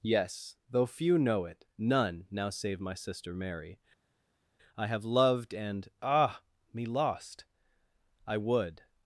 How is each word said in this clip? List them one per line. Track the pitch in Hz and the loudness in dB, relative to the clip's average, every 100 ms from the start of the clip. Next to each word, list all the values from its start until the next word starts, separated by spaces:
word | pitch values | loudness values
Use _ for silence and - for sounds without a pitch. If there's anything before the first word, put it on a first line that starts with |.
Yes, | 110 110 92 - - - _ | 4 2 2 -6 -16 -18 _
though | 123 123 | 0 0
few | - 165 175 | 0 2 4
know | 127 107 | 4 2
it, | 85 - - - | -2 -10 -20 -4
none | 110 135 104 85 92 | 2 4 2 -2 -8
now | 98 101 | -4 -4
save | - 104 95 | -4 -4 -4
my | 95 | -6
sister | 92 - 90 90 | -6 -8 -10 -8
Mary, | 90 95 85 78 92 _ _ _ _ _ _ _ _ _ - | -6 -6 -6 -10 -18 _ _ _ _ _ _ _ _ _ -6
I | 107 | -2
have | 110 | -2
loved | 113 123 131 127 117 | 2 4 6 4 -2
and, | 104 104 101 95 _ | -6 -4 -6 -8 _
ah! | 127 147 135 - _ _ _ | 2 4 4 0 _ _ _
me | 113 | -8
lost. | 117 123 147 92 - - - _ _ _ _ _ _ _ - | -4 0 0 -2 -10 -20 -20 _ _ _ _ _ _ _ -4
I | 107 | -2
would | 107 120 90 78 _ _ | 2 0 0 -8 _ _